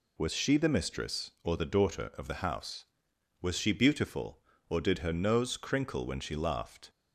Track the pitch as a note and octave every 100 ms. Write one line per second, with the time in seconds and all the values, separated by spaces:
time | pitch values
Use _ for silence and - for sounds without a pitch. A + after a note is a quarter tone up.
0 | _ - D#2+ - - D3+ D#3+ A#2 - -
1 | A1+ - - _ - E2 D2+ G2 G2 -
2 | G#1+ - C2+ C#2 F#2 A1+ - - - _
3 | _ _ _ _ F2+ E2+ G#2+ G2 B2+ D3+
4 | G#2 - A1 - _ _ _ E2+ F#2+ F2+
5 | F2 E2+ G#2 A#2 B2+ - - C3+ C3 C#2+
6 | B1 C2+ - D2+ E2 C2 - - - _
7 | _